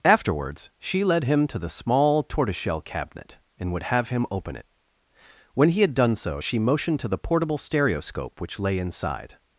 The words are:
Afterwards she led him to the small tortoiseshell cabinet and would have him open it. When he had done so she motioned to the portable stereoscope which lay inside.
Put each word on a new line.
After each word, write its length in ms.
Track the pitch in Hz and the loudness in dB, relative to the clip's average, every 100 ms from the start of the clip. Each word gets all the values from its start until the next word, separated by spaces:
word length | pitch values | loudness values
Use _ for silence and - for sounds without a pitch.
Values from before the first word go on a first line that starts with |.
Afterwards 680 | 165 220 - 76 69 73 - _ | 6 4 2 -2 -4 -8 -16 _
she 240 | - 190 | -4 0
led 220 | 196 170 | 2 2
him 200 | 127 147 147 | 2 2 2
to 120 | 90 | -2
the 100 | 82 | -4
small 540 | - - 127 147 151 | -4 0 2 4 2
tortoiseshell 580 | - 147 117 87 - 80 | 0 -2 0 -2 -4 -4
cabinet 560 | - 82 71 - - - _ _ | -4 -8 -8 -12 -18 -20 _ _
and 140 | 90 | -4
would 120 | 87 | -4
have 260 | - 123 117 | 0 -2 0
him 200 | 123 120 | -4 -2
open 260 | 98 - 60 | -6 -8 -12
it. 100 | - _ _ _ _ _ - - _ - | -16 _ _ _ _ _ -20 -20 _ 2
When 140 | 160 | 4
he 120 | 180 | 6
had 140 | 196 127 | 2 4
done 180 | 120 | 4
so 260 | 110 95 73 | 4 -2 -4
she 220 | - 117 | -2 0
motioned 400 | 110 151 - 151 | 2 2 0 -2
to 80 | 117 | -2
the 100 | - | -4
portable 400 | - 165 156 151 | 0 0 0 -4
stereoscope 840 | - 151 139 78 - - 64 - | -2 2 2 0 -2 -6 -8 -8
which 180 | 87 - | -10 -2
lay 180 | 98 95 | 0 0
inside. 600 | 90 - 85 64 - - _ | -2 -2 -4 -4 -10 -20 _